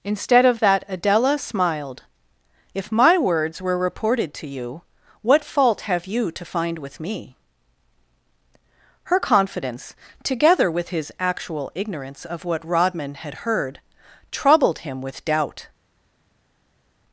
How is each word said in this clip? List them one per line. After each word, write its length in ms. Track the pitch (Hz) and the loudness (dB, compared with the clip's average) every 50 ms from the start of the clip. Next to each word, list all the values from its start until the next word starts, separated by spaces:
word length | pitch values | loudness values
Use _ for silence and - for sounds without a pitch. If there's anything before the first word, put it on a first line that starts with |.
| _ | _
Instead 420 | 202 208 202 - - 247 247 254 | -4 -4 -4 2 6 6 8 8
of 140 | 254 240 214 | 6 4 4
that 240 | 226 196 196 190 - | 4 4 4 2 0
Adela 500 | - 190 175 - 202 202 220 247 269 294 | -6 -8 -2 0 2 2 4 4 2 0
smiled. 640 | 277 - - - 196 180 175 160 151 147 139 127 - - _ _ _ _ _ _ _ _ _ _ _ _ _ _ | -2 -4 -6 -2 0 0 0 0 -2 -6 -8 -10 -14 -16 _ _ _ _ _ _ _ _ _ _ _ _ _ _
'If 180 | 196 190 - | -8 -6 -2
my 280 | 220 220 247 311 359 359 | 2 4 4 6 4 4
words 420 | 277 190 170 160 156 160 165 - | 2 2 0 0 0 -2 -4 -6
were 160 | 185 185 180 | -2 -2 0
reported 560 | 180 180 180 - - - 220 254 240 202 147 - | 0 0 -2 -4 -2 -2 0 0 0 -2 -6 -6
to 120 | - - | -12 -12
you, 340 | 139 139 131 123 120 135 170 _ _ _ _ _ _ _ _ | -8 -8 -6 -6 -8 -8 -12 _ _ _ _ _ _ _ _
what 220 | - 214 269 311 - | 2 4 4 4 2
fault 380 | - - 285 269 247 202 - | -2 0 2 2 2 2 0
have 260 | - - 185 175 165 | -2 -2 -2 -2 -2
you 240 | 190 202 240 233 170 | -4 -4 -2 -2 -2
to 140 | 160 - 175 | -4 -8 -14
find 340 | - - 175 165 170 170 165 | -6 -4 -2 -2 -2 -4 -6
with 200 | 143 139 - - | -8 -12 -10 -10
me?' 380 | 156 180 220 156 101 - - _ _ _ _ _ _ _ _ _ _ _ _ _ _ _ _ _ _ _ _ _ _ _ _ _ _ _ _ _ _ _ _ _ _ | -8 -8 -8 -8 -10 -14 -20 _ _ _ _ _ _ _ _ _ _ _ _ _ _ _ _ _ _ _ _ _ _ _ _ _ _ _ _ _ _ _ _ _ _
Her 160 | - 349 | -2 -2
confidence, 760 | 370 - - 254 202 190 190 - 180 139 127 117 131 - - - _ - - - _ - | 0 2 4 4 4 4 2 -4 -6 -6 -6 -8 -8 -14 -18 -20 _ -20 -20 -20 _ -6
together 460 | - 269 226 294 311 359 330 226 175 | -6 0 4 4 4 6 6 2 2
with 180 | 160 175 170 - | 2 -2 -4 -2
his 220 | 180 160 147 - - - | -4 -4 -4 -6 -8 -4
actual 520 | 185 180 180 - - - 160 151 139 - _ | -2 -2 -2 -4 -8 -6 -6 -6 -6 -6 _
ignorance 500 | - 208 214 185 147 135 135 143 - - | -6 -6 -6 -6 -8 -8 -10 -12 -14 -10
of 180 | 156 170 160 - | -10 -10 -8 -4
what 220 | 175 170 151 151 | -4 -4 -4 -4
Rodman 500 | 165 175 165 175 185 175 170 147 139 143 | -2 0 2 2 2 0 -4 -8 -8 -8
had 300 | - - 156 139 - - | -10 -12 -12 -12 -8 -4
heard, 340 | 233 226 190 147 131 147 - _ _ _ _ _ - - _ _ _ | -2 -2 -2 -2 -4 -8 -14 _ _ _ _ _ -20 -20 _ _ _
troubled 480 | - - - 277 302 311 277 196 156 - | -12 0 4 6 6 6 6 2 2 -2
him 220 | - 160 131 131 | -6 -8 -6 -6
with 220 | 131 135 - - _ | -8 -8 -10 -6 _
doubt. 420 | - 151 156 147 - - - - - _ _ _ _ _ _ _ _ _ _ _ _ _ _ _ _ _ _ _ _ _ _ _ _ _ _ _ _ | 0 0 0 0 -2 -6 -16 -20 -20 _ _ _ _ _ _ _ _ _ _ _ _ _ _ _ _ _ _ _ _ _ _ _ _ _ _ _ _